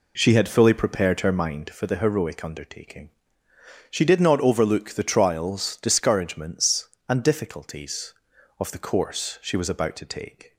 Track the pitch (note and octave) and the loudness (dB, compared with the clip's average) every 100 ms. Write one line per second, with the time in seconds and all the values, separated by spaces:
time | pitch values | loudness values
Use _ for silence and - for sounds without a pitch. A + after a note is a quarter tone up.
0 | _ - - A2+ G2 - A2+ A2 G#2+ - | _ 0 4 6 4 6 6 6 -2 0
1 | F#2+ F2+ G2 F#2 E2 D2 D#2+ - G2 F#2 | 0 2 0 0 -4 -6 -12 -10 -6 -2
2 | A2 G#2 D#2+ - E2 D2+ C#2+ - D2+ - | 0 0 -4 -6 -12 -12 -16 -20 -18 -20
3 | D2 _ _ _ _ _ - - _ - | -20 _ _ _ _ _ -20 -20 _ 0
4 | D#3 F3+ E3+ C#3+ B2+ A2+ G#2+ G#2 - - | 4 6 6 6 4 4 4 2 -2 -6
5 | - A#2 F#2+ E2 F2 G2 - - A#2 - | 0 2 2 2 -4 -4 -8 -6 -2 0
6 | C3 G2+ E2+ - D#2 - - - - _ | 2 0 -2 -8 -12 -4 -2 -2 -6 _
7 | - B2+ C3 D3 - - C#2+ D2 C#2+ - | -4 0 2 0 -8 -14 -14 -14 -12 -12
8 | - _ _ _ _ _ F#2+ F2 - G#2 | -12 _ _ _ _ _ -8 -8 -4 -2
9 | E2+ - - - - F#2+ F2+ F2 D#2+ - | -2 -6 -8 -10 -6 -4 -4 -4 -6 -6
10 | - - - _ - | -14 -12 -12 _ -20